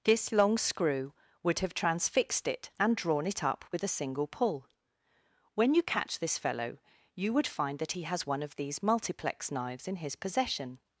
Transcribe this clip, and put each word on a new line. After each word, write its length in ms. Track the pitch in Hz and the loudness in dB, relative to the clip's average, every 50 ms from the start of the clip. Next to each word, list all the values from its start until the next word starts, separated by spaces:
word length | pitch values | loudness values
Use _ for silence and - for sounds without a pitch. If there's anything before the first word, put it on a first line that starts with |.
| _ | _
This 280 | 220 220 226 - - | 4 4 4 2 2
long 260 | 226 208 202 208 220 | 4 6 6 6 4
screw 560 | 226 - - - - 180 156 139 135 131 139 _ _ _ _ _ _ - | 2 0 -2 0 0 0 2 2 0 -4 -6 _ _ _ _ _ _ 0
would 160 | 175 165 - | 0 2 2
have 140 | 190 175 - | -2 -2 -2
transfixed 760 | - - 170 165 170 - - - 269 - - - - - | 0 2 2 2 2 -2 2 2 2 2 2 -2 -2 -2
it 240 | 143 - - - - _ - | -2 -4 -4 -10 -18 _ 0
and 160 | 196 226 233 | 2 2 2
drawn 300 | - - 170 156 147 151 | 2 2 2 2 2 2
it 180 | 190 202 - 160 | -2 -4 0 0
up 220 | 135 - _ - - | -2 -2 _ -6 -6
with 120 | - 165 - | -4 -4 -2
a 40 | |
single 400 | - - - 151 131 131 139 147 | -4 -4 -4 -4 -4 -2 -2 -4
pull. 400 | - - - 247 214 160 135 127 _ _ _ _ _ _ _ _ _ _ _ _ _ _ _ _ _ _ | -4 0 0 0 0 0 -4 -10 _ _ _ _ _ _ _ _ _ _ _ _ _ _ _ _ _ _
When 200 | 214 226 262 302 | 2 4 6 6
you 100 | 339 330 | 4 2
catch 360 | - - 214 - - - - | 2 -2 -2 -2 -2 -4 -4
this 180 | 170 156 - | -2 -2 -2
fellow, 420 | - - 139 123 120 117 120 123 - _ _ _ _ _ _ _ | -2 -2 -2 -2 -2 -4 -6 -6 -12 _ _ _ _ _ _ _
you 180 | - 185 214 226 | -4 -2 2 2
would 140 | 285 294 | 2 0
find 320 | - - - 147 139 143 139 | 0 -2 -2 -2 -2 -2 -4
that 120 | 160 - - | -4 -4 -4
he 100 | 185 160 | -6 -4
has 220 | 156 180 170 - | -4 -4 -4 -2
one 160 | 143 139 139 | -2 -2 -2
of 140 | 147 147 - | -2 -6 -6
these 280 | - 143 139 147 - - | -6 -6 -6 -6 -2 2
multiplex 680 | 208 226 226 - - - - - 143 - _ - - | 2 2 2 0 -4 -6 -2 -4 -4 -4 _ -8 -6
knives 360 | 147 131 123 127 127 127 - | -4 -4 -4 -4 -6 -8 -6
in 100 | 185 196 | -8 -6
his 180 | 175 160 143 - | -6 -6 -8 -8
possession." 640 | _ - 190 - 262 254 240 - - 139 123 127 - _ _ _ _ | _ -8 -2 -2 0 0 0 -4 -6 -6 -10 -10 -14 _ _ _ _